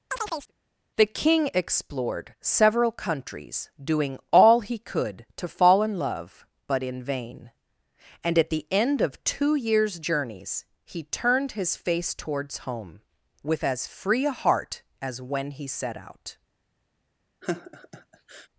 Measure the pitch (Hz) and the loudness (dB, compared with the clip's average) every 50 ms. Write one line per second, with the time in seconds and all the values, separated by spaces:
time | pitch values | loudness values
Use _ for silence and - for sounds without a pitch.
0 | _ _ - - 427 403 359 294 - _ _ _ _ _ _ _ _ _ _ - | _ _ -8 -6 -6 -6 -6 -8 -8 _ _ _ _ _ _ _ _ _ _ 2
1 | 214 208 _ - - 311 330 320 302 - - 185 175 - - - - _ 147 135 | 2 2 _ 0 2 2 4 4 2 2 0 -2 -2 -2 -6 -6 -6 _ -4 -2
2 | 123 117 101 87 85 - - _ - - - - 214 214 214 233 240 233 226 - | -2 -2 -2 -4 -8 -10 -20 _ -6 -4 2 4 4 6 6 4 0 0 0 -4
3 | - 196 160 139 - - - 76 73 60 - - - - _ - 139 147 160 151 | -4 -4 -4 -4 -6 -10 -12 -12 -12 -10 -10 -10 -10 -12 _ -10 -2 0 0 0
4 | 147 135 135 - _ _ - 175 214 220 233 240 208 - 240 214 _ - - 170 | 0 -2 -4 -10 _ _ 8 10 10 10 8 6 4 -4 -8 -8 _ -4 -2 -2
5 | 127 107 98 92 113 _ _ - - 160 - - 180 180 185 202 214 220 208 185 | -2 -2 -4 -10 -18 _ _ -8 -8 -8 0 4 6 8 8 6 4 0 -2 -2
6 | 147 123 98 85 85 95 - - - _ _ _ _ - 139 131 131 127 127 127 | -2 -2 -4 -4 -8 -12 -16 -20 -20 _ _ _ _ -2 -2 -2 -2 -4 -6 -6
7 | 123 135 135 131 120 117 123 123 113 117 _ _ _ _ _ _ _ _ _ _ | -4 -4 -4 -4 -6 -10 -12 -16 -18 -20 _ _ _ _ _ _ _ _ _ _
8 | - - - - - 170 165 165 160 - 160 156 - _ - 196 233 269 294 247 | -20 -20 -20 -6 -2 2 4 4 4 4 -2 -6 -4 _ 0 0 2 2 2 0
9 | 202 147 - - _ - - - 285 294 302 285 233 220 220 214 220 214 175 170 | 0 -2 -2 -6 _ -6 -2 0 0 2 2 0 0 2 2 2 2 0 -4 -8
10 | 160 - 165 147 139 120 107 90 92 - - - - _ _ _ _ - - 175 | -2 -2 -2 0 -2 -4 -8 -10 -10 -10 -10 -10 -10 _ _ _ _ -10 -10 -10
11 | 151 _ - - - 240 247 262 277 262 - 220 185 - - - _ 180 170 170 | -8 _ -10 -2 0 2 2 2 0 -4 -4 -4 -4 -4 -4 -4 _ -2 -2 -2
12 | 170 - - - - 160 147 143 143 143 - - - 135 123 117 104 87 82 92 | -2 -6 -8 -8 -6 -4 -4 -4 -4 -6 -10 -10 -8 -6 -6 -6 -8 -12 -16 -18
13 | _ _ _ _ _ _ _ _ - 143 160 151 - 139 131 123 - - - - | _ _ _ _ _ _ _ _ -2 -2 -2 0 0 -2 -2 -2 -6 -12 -14 -8
14 | - 190 220 254 269 294 254 - - 185 131 104 - _ - - _ _ _ _ | -2 0 0 2 0 -2 -2 0 2 2 2 2 0 _ -14 -14 _ _ _ _
15 | 135 131 123 120 127 127 139 135 135 143 143 131 143 135 - - 131 120 110 98 | -8 -8 -8 -8 -8 -4 -4 -4 -4 -6 -8 -10 -10 -10 -8 -6 -6 -6 -6 -8
16 | 92 - - - _ - - _ _ _ _ _ _ _ _ _ _ _ _ _ | -14 -16 -20 -16 _ -18 -18 _ _ _ _ _ _ _ _ _ _ _ _ _
17 | _ _ _ _ _ _ _ _ - - 170 - - - - - - _ - - | _ _ _ _ _ _ _ _ -6 -6 -6 -6 -6 -20 -20 -20 -20 _ -20 -20
18 | _ _ - _ _ _ - - - _ _ | _ _ -20 _ _ _ -20 -20 -20 _ _